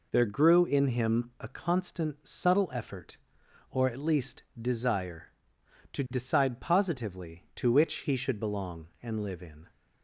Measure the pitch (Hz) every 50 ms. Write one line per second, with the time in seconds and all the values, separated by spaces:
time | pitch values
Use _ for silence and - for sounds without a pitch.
0 | _ _ - 123 120 107 101 - 147 165 170 180 175 123 139 139 139 135 117 120
1 | 113 110 113 117 120 - _ _ - 131 _ - - - 175 185 175 - - -
2 | 160 156 139 _ _ - - - - 175 185 202 196 - 131 123 - - 101 92
3 | - - - _ _ _ _ _ _ _ _ - _ _ - 131 131 127 117 131
4 | 143 160 156 147 120 - - - _ _ _ 120 113 123 123 113 117 127 107 95
5 | 92 90 85 80 - _ _ _ _ _ _ _ _ _ _ - _ - - -
6 | 135 - 127 123 - - - 147 139 135 120 - - - 170 196 196 110 110 -
7 | 117 101 90 92 90 82 82 85 _ _ _ - - 120 117 143 165 - - -
8 | - - 135 123 - - 120 104 110 104 104 101 95 90 85 82 78 - _ _
9 | - 120 110 110 104 101 92 80 87 82 76 76 80 - _ _ _ _ _ _